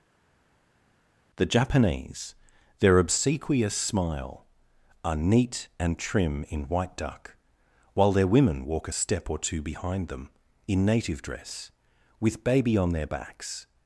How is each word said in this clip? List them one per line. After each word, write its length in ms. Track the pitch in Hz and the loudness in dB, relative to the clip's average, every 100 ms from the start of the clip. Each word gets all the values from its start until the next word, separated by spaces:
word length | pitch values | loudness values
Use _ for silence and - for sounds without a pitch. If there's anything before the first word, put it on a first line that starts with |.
| _ _ _ _ _ _ _ _ _ _ _ _ _ - | _ _ _ _ _ _ _ _ _ _ _ _ _ -2
The 80 | 90 | 2
Japanese, 880 | 120 131 139 104 67 - - - - _ _ _ _ | 2 4 4 4 0 -8 -14 -16 -18 _ _ _ _
their 200 | 101 92 | 6 6
obsequious 720 | 85 - 139 131 - 139 104 | 6 0 0 -2 0 0 0
smile, 720 | - - 101 87 73 65 - _ _ _ _ _ _ | -2 -2 -2 -2 -4 -8 -14 _ _ _ _ _ _
are 140 | 85 78 | -4 0
neat 500 | 85 117 127 - - - | 4 4 2 -6 -14 -4
and 180 | 85 82 | -2 -2
trim 460 | - 110 85 73 73 | -2 0 0 -2 -6
in 140 | 78 | -8
white 340 | 69 87 92 - | -4 -4 -4 -8
duck, 400 | 73 - - _ _ _ _ _ _ | -10 -10 -20 _ _ _ _ _ _
while 180 | - 101 | 2 4
their 160 | 98 95 | 4 6
women 380 | 120 127 69 | 6 4 0
walk 240 | 67 80 - | -4 -6 -4
a 40 | |
step 380 | - - 87 - | -8 -4 -4 -4
or 80 | 78 | -6
two 240 | - 85 | -4 -6
behind 480 | 76 - 90 95 82 | -8 -8 -6 -6 -6
them, 220 | 67 69 _ _ _ - | -10 -14 _ _ _ -2
in 200 | 95 98 | 0 2
native 340 | 117 104 73 | 0 -2 -8
dress, 500 | - 62 - - - _ _ _ _ _ | -8 -12 -12 -16 -18 _ _ _ _ _
with 240 | 110 - | -2 -2
baby 360 | 120 135 120 107 | 0 2 2 2
on 140 | 87 | 2
their 140 | 85 | 0
backs. 640 | 76 71 - - - - - _ | -4 -8 -10 -16 -14 -14 -18 _